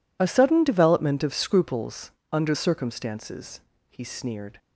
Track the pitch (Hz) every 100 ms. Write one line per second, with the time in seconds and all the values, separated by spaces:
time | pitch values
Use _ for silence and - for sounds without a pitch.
0 | _ _ 185 - 262 330 294 185 160 170
1 | 147 143 147 - - 190 - 120 117 -
2 | - _ _ 156 156 147 180 160 123 -
3 | 117 107 - 95 - - _ _ _ -
4 | 123 - 123 107 101 - _